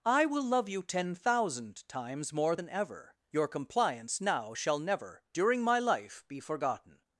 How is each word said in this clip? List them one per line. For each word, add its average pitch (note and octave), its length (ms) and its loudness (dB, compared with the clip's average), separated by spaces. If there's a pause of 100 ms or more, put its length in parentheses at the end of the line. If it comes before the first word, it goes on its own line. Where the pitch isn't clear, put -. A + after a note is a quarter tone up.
I C#4 220 6
will C#4+ 180 0
love B3 240 2
you F#3+ 140 -4
ten F3+ 320 -2
thousand F3 760 -2
times C#3 460 -6
more D3+ 220 2
than E3+ 160 -4
ever: E3 480 -6 (160)
your D3+ 160 2
compliance C#3 720 -2
now D3 340 0
shall D3+ 240 0
never, E3 540 -4
during A#3 300 2
my A#3+ 180 4
life, D#3 480 -2
be C#3 140 -10
forgotten.' C3 580 -4 (200)